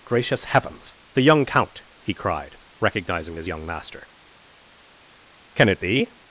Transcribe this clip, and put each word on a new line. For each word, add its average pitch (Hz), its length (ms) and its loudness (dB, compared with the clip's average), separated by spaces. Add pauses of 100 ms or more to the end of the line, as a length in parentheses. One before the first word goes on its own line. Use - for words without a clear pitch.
"Gracious 120 400 0
heavens! - 500 -2 (180)
The 135 80 2
young 147 240 6
count!" - 380 -2 (160)
he - 160 -4
cried, 78 420 -6 (220)
recognizing 87 560 -2
his 82 140 -8
young 80 180 -6
master. - 460 -12 (1400)
"Can 113 160 4
it 92 100 0
be? 113 300 0 (200)